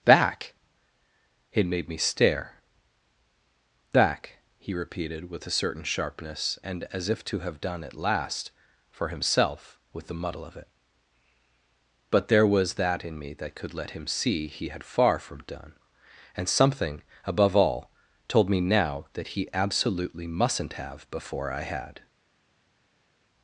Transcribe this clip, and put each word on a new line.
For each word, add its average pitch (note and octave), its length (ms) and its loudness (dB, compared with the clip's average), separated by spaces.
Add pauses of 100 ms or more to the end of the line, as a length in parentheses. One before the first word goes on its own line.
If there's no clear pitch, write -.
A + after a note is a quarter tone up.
"'Back'?" B2+ 520 6 (960)
It G2 140 4
made F2 200 -2
me D#2+ 100 -6
stare. - 640 2 (1300)
"Back," F#2+ 480 4 (180)
he - 160 -8
repeated E2+ 560 -6
with E2+ 160 -8
a F2 120 -4
certain E2 260 -2
sharpness D#2 800 -4
and F2+ 280 -6
as F2+ 160 -4
if - 180 0
to G2 140 -2
have E2 220 -6
done F2 220 -4
at C#2 100 -12
last, F2 580 -2 (380)
for - 200 -4
himself, E2+ 680 0 (140)
with E2 140 -10
the E2+ 80 -6
muddle E2 300 -6
of E2 100 -16
it. D#2 120 -16 (1400)
But G2+ 200 4
there G#2+ 180 8
was G2 280 4
that F2+ 300 0
in D#2+ 140 -6
me C#2+ 160 -8
that D2+ 200 -10
could - 180 -10
let D#2 180 -8
him D#2 160 -10
see D#2+ 400 -2
he D#2 220 -8
had D#2 140 -12
far G#2+ 360 4
from - 260 -14
done; - 280 -14 (640)
and F#2+ 140 -2
something, F#2 540 2 (220)
above G2 300 2
all, D#2 360 2 (360)
told G#2 220 4
me G2 100 2
now F2+ 540 0
that - 160 -8
he - 240 -4
absolutely F2+ 720 -2
mustn't E2+ 480 -2
have C#2 380 -10
before C#2 400 -6
I C#2 100 -4
had. D#2 400 -8 (1400)